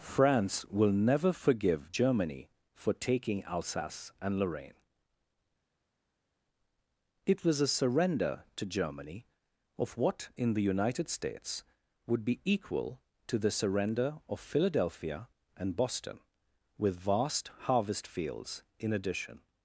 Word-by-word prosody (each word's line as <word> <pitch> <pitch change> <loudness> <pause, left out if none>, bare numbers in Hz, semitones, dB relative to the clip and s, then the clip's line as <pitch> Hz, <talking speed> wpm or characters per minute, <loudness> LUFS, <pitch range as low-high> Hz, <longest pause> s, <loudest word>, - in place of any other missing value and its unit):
France 135 - +4
will 105 0 +4
never 130 - +5
forgive 105 - +2
Germany 90 - +1 0.2
for - - -1
taking 120 -6 -1
Alsace - - -5
and 100 0 -1
Lorraine. 90 -5 -3 2.4
It 195 -1 +2
was 155 -3 +4
a 140 - +4
surrender 145 +7 +2
to - - -3
Germany 85 +1 -5 0.5
of - - -3
what - - 0
in 120 -2 +1
the 105 -2 +2
United 120 - 0
States - - -4 0.4
would 115 -2 0
be 120 - 0
equal 195 -9 -1 0.3
to 120 - +1
the 105 -1 +2
surrender 110 +8 +1
of - - -5
Philadelphia 145 - 0 0.3
and 90 -1 -4
Boston, - - -1 0.6
with 100 -4 +1
vast 105 +10 +1
harvest 110 -6 +1
fields - - -6 0.2
in 110 -1 -1
addition. 95 -3 -3
110 Hz, 115 wpm, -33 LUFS, 95-135 Hz, 2.4 s, never